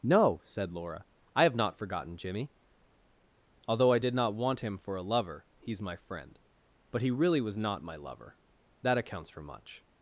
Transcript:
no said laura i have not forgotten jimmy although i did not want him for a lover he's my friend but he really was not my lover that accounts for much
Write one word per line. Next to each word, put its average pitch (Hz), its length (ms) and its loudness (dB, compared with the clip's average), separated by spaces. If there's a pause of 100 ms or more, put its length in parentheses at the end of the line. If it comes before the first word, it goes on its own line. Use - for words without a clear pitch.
no 143 400 6
said 98 280 -4
laura 85 340 -8 (300)
i 147 80 6
have 151 120 4
not 110 220 0
forgotten 90 400 -6
jimmy 98 340 -6 (1160)
although 123 260 6
i 120 60 4
did 123 160 2
not 120 200 2
want 123 280 -2
him 101 180 -4
for 98 180 -8
a 92 60 -6
lover 95 440 -2 (120)
he's 104 240 -8
my 90 140 -6
friend 78 420 -12 (520)
but 113 120 -2
he 131 80 2
really 151 300 2
was 107 160 -2
not 104 260 -2
my 82 140 -12
lover 65 420 -14 (440)
that 123 160 4
accounts 92 320 -6
for - 120 -14
much 67 420 -16 (180)